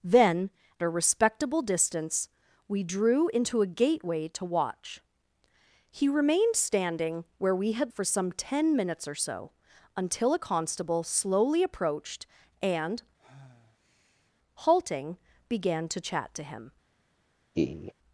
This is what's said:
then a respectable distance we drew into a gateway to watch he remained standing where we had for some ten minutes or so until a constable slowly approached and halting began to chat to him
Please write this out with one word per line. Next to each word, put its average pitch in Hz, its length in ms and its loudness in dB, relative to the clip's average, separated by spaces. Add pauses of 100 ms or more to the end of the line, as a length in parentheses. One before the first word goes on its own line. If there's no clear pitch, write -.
then 185 460 4 (320)
a 170 80 0
respectable 220 720 0
distance 165 680 -2 (380)
we 202 160 -2
drew 226 460 2
into 240 320 0
a 196 60 2
gateway 175 640 0
to - 160 -10
watch 165 560 -4 (880)
he 285 160 0
remained 311 480 4
standing 165 720 0 (120)
where 190 180 2
we 208 180 0
had 240 200 -2
for 208 180 -8
some 185 260 0
ten 302 460 0
minutes 180 300 -2
or 147 80 -8
so 95 360 -6 (460)
until 196 360 0
a 349 60 0
constable 165 640 -2
slowly 226 600 2
approached - 640 -4 (340)
and 180 400 -2 (1500)
halting 180 600 2 (300)
began 175 400 0
to 170 140 -6
chat 156 320 -6
to 156 100 -12
him 135 280 -14 (1400)